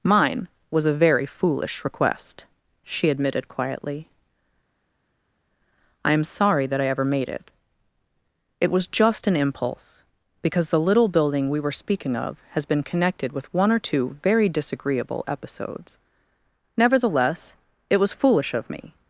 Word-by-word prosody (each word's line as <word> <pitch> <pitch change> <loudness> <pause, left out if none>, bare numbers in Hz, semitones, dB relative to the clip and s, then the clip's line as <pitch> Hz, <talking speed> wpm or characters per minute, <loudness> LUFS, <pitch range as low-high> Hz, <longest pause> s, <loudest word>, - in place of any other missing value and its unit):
"Mine 205 -2 +3 0.2
was 160 0 +1
a 155 - +4
very 155 -2 +4
foolish 160 +1 -2
request," - - -2 0.4
she 165 - 0
admitted 140 -1 -2
quietly. 145 +4 -6 1.9
"I - - +3
am 155 0 +3
sorry 165 -6 +2
that 135 +1 -1
I 135 - +1
ever 135 0 0
made 135 -2 -1
it. - - -9 1.1
It 175 - +2
was 185 0 +1
just 220 +2 +2
an 195 -5 +3
impulse, 140 -3 -4 0.4
because 165 -1 0
the 160 - +3
little 210 +7 +5
building 145 -7 +1
we 150 +1 -1
were 145 0 -2
speaking 140 - -3
of - - -6
has 155 -2 -3
been 145 -1 0
connected 175 -4 -1
with 135 0 -9
one 190 +4 +4
or 230 - +3
two 140 - -2
very 210 +3 +4
disagreeable 140 -4 -3
episodes. - - -9 0.8
Nevertheless, 230 - +2 0.3
it - - +5
was 200 +1 +2
foolish 270 - +2
of - - -4
me. - - -12
155 Hz, 145 wpm, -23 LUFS, 140-190 Hz, 1.9 s, little